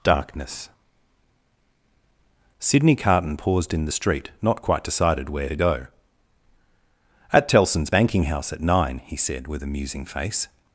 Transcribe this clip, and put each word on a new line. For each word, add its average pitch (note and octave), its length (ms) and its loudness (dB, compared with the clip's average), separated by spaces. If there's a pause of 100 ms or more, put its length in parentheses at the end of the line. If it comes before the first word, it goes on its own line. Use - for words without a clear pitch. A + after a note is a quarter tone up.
Darkness C#2+ 640 -2 (1900)
Sydney C#3+ 380 4
Carton F2 420 2
paused F#2 340 -2
in D#2+ 140 -2
the D2+ 60 -4
street, - 420 -2 (100)
not G#2+ 200 0
quite - 220 -2
decided D2+ 440 0
where C#2+ 220 -6
to D2+ 60 -6
go. D2+ 320 0 (1400)
"At C#3+ 160 4
Tellson's F#2 420 4
banking G2 360 2
house C#2+ 280 -4
at - 80 -10
nine," D#2+ 460 0
he D2 100 -12
said, C2 320 -6
with D2 160 -8
a C#2 40 -8
musing C#2 380 -6
face. - 440 -6 (240)